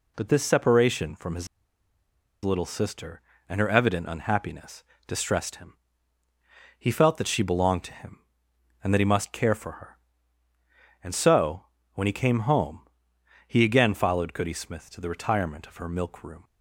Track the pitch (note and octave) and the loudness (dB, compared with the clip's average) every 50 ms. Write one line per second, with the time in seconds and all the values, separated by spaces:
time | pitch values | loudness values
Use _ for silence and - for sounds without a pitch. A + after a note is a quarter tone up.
0 | _ _ _ - A2 - D3 C#3+ - - - C#3 - A#2+ A#2+ A#2+ A#2+ B2 A2+ - | _ _ _ -10 0 0 0 0 2 2 0 2 4 4 6 6 4 4 0 -2
1 | - D#2 E2 - - F2+ F2 F2 F2 - _ _ _ _ _ _ _ _ _ _ | -8 -8 -10 -10 -10 -8 -8 -8 -10 -12 _ _ _ _ _ _ _ _ _ _
2 | _ _ _ _ _ _ _ _ - G2 F#2+ F2 E2+ - - - G#2+ G2+ - - | _ _ _ _ _ _ _ _ -2 -2 0 0 -2 -6 -4 -4 -4 -4 -4 -12
3 | - E2 E2+ - _ _ _ _ _ _ F2+ G2 G#2+ G2 G2+ A#2+ B2 A#2 F#2 E2+ | -16 -16 -16 -18 _ _ _ _ _ _ -2 -2 0 4 4 4 4 4 -2 -2
4 | E2+ - E2 D#2+ - - G#2+ G2+ - E2+ D2+ - - - - - _ _ _ _ | -6 -6 -10 -8 -2 -2 -2 -2 -2 -6 -14 -14 -18 -20 -20 -20 _ _ _ _
5 | _ - G2 - - - G2+ E2+ - - - - F2+ D#2+ - _ _ _ _ _ | _ -10 -8 -8 -2 -2 -2 -2 -2 -6 -14 -16 -20 -20 -20 _ _ _ _ _
6 | _ _ _ _ _ _ _ _ _ _ _ - - - _ _ - A#2+ A2+ - | _ _ _ _ _ _ _ _ _ _ _ -20 -20 -20 _ _ -4 -4 2 4
7 | D#3+ D#3 - - - - - - G#2 F#2 F2+ F2 F#2 F#2 F#2 F2 - - - - | 4 4 4 0 -4 -4 -2 -2 0 0 2 2 4 2 2 0 -4 -12 -18 -18
8 | - - - _ _ _ _ _ _ _ _ _ _ _ _ _ - G2 G2+ G2 | -18 -18 -20 _ _ _ _ _ _ _ _ _ _ _ _ _ -2 0 2 2
9 | G2+ G2+ G#2 G2+ - - - - - A2+ G#2 - - - - - - - - _ | 4 4 2 2 0 -6 -6 -2 0 0 0 0 -4 -14 -14 -14 -20 -20 -20 _
10 | _ _ _ _ _ _ _ _ _ _ _ _ _ _ _ _ _ _ _ _ | _ _ _ _ _ _ _ _ _ _ _ _ _ _ _ _ _ _ _ _
11 | - F#2 F2 - - E3 E3 B2+ E2 D2+ D#2+ F#2+ _ _ _ _ _ _ _ - | -12 -8 -6 2 4 4 4 6 2 0 -4 -8 _ _ _ _ _ _ _ -2
12 | G2 G2+ G2 - - B2+ A#2+ A2+ G#2+ C3+ D3+ B2+ E2+ D#2 D#2 - _ _ _ _ | -2 -2 0 0 0 0 0 0 2 2 2 2 2 -2 -6 -16 _ _ _ _
13 | _ _ _ _ _ _ _ _ _ _ - A#2+ A#2 A2 G#2+ C3 B2 G#2+ G2 - | _ _ _ _ _ _ _ _ _ _ 2 2 4 4 4 4 4 4 2 0
14 | - F2+ F2+ F2 E2+ D#2+ - - F2 E2+ E2 - - _ F2 D#2+ - - - - | 0 0 0 0 -2 -4 -6 -6 -6 -6 -6 -10 -12 _ -14 -14 -14 -18 -16 -10
15 | F2 F2 E2+ - - - A2 G#2 F#2 E2 D2 D2+ - - - - F2 E2+ E2+ F2+ | -8 -8 -8 -6 -2 -2 0 0 0 -4 -6 -12 -18 -20 -16 -12 -10 -6 -4 -6
16 | F2+ E2+ - - - D#2+ D#2 E2 _ _ _ _ | -6 -6 -8 -18 -18 -18 -18 -20 _ _ _ _